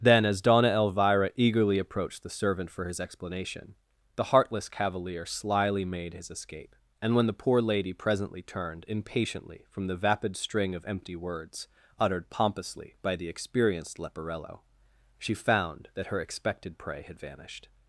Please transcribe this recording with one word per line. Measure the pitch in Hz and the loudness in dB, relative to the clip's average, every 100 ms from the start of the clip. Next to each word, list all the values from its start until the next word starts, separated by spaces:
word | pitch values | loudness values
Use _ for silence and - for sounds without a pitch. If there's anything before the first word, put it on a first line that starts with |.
Then, | 120 117 | 10 8
as | 107 98 | 6 4
Donna | 120 117 120 | 6 6 6
Elvira | 107 107 95 101 101 95 | 4 2 4 4 4 2
eagerly | - 120 113 104 98 | 2 4 4 4 2
approached | 90 104 85 - | 0 -4 -6 -8
the | - | -12
servant | - 104 92 85 | -2 -2 -2 -6
for | - | -8
his | 90 87 | -8 -6
explanation, | 90 - 87 92 92 - - - _ _ _ | -8 -10 -8 -6 -8 -10 -14 -20 _ _ _
the | - | -4
heartless | 113 131 - 110 - | 4 4 4 -4 -6
cavalier | - 101 92 90 85 85 | -2 -2 -2 -6 -8 -8
slyly | - 104 101 101 101 | -6 0 2 4 2
made | 92 87 85 | -2 -4 -8
his | 85 85 | -10 -12
escape; | - - 78 - _ _ _ | -14 -12 -14 -16 _ _ _
and | 110 | 2
when | 120 117 | 4 2
the | 101 | 0
poor | - 123 | 2 2
lady | 113 104 95 | 4 0 -2
presently | 90 107 104 101 90 | -4 0 0 -2 -10
turned | - 95 85 82 - | -10 -8 -8 -8 -6
impatiently | 107 - 120 110 - 82 82 _ | -6 -4 -4 -2 -6 -14 -20 _
from | - | -6
the | 92 | -4
vapid | 90 104 104 107 | 0 0 2 -2
string | 92 - 110 98 | -6 -4 -2 -2
of | 87 - | -4 -6
empty | 98 - 87 | -6 -6 -8
words | 87 82 80 - - _ _ - | -6 -8 -10 -14 -16 _ _ 0
uttered | 107 92 - | 0 0 -4
pompously | - 107 98 - - - _ | 2 2 2 -10 -12 -16 _
by | 98 | -4
the | 90 85 | -2 -6
experienced | - - 123 117 85 - - | -8 -2 2 4 2 -6 -10
Leporello, | 80 - 80 82 - 50 _ _ _ _ _ _ | -10 -8 -8 -8 -10 -16 _ _ _ _ _ _
she | - | -6
found | 107 - 110 85 73 - - | -2 2 2 2 -6 -12 -10
that | 95 | -4
her | 98 | -6
expected | 80 - 110 95 95 80 | -6 -4 -4 -4 -10 -10
prey | - 71 | -10 -10
had | - 76 | -12 -14
vanished. | 71 71 76 - - _ | -14 -14 -16 -18 -18 _